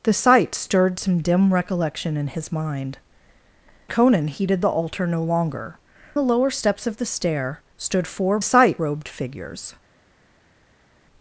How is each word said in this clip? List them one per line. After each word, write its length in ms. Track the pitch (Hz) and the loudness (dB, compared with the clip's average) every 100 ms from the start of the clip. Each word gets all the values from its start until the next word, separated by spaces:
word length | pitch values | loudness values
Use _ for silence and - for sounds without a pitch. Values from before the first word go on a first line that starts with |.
The 100 | - | 0
sight 420 | 202 254 196 165 | 2 4 4 4
stirred 420 | - - 185 185 180 | -6 0 2 2 0
some 240 | 196 180 | 0 0
dim 320 | 165 180 196 | 2 4 4
recollection 640 | 180 180 180 160 - 165 151 | 2 0 -2 -4 -4 -6 -4
in 120 | 143 | -4
his 220 | - 151 | -6 -6
mind; 460 | 156 156 139 135 135 _ _ _ _ _ _ _ _ - | -6 -4 -6 -8 -12 _ _ _ _ _ _ _ _ -6
Conan 380 | - 254 202 151 | 2 4 4 0
heeded 340 | 143 190 190 | -2 -2 0
the 120 | 185 | 0
altar 340 | - 165 - 175 | 0 -4 -4 -2
no 160 | 165 | -2
longer, 560 | 165 170 165 123 113 - _ _ - | 0 0 -2 -6 -12 -16 _ _ -8
the 80 | 294 | -2
lower 260 | 262 240 269 | 0 2 0
steps 380 | - 208 202 240 | 2 0 0 -6
of 100 | 220 | -6
the 80 | |
stair 560 | 247 - 175 151 131 147 _ _ | -8 -4 -2 -2 -4 -8 _ _
stood 300 | - 190 170 | -2 -2 -2
four 320 | - 185 208 | -4 0 0
sight 420 | 196 247 240 - | 2 4 4 2
robed 300 | 156 147 - | -4 -4 -8
figures. 680 | - 131 131 73 80 - - _ _ _ _ _ _ _ _ _ _ _ _ _ _ | -8 -8 -8 -14 -14 -18 -20 _ _ _ _ _ _ _ _ _ _ _ _ _ _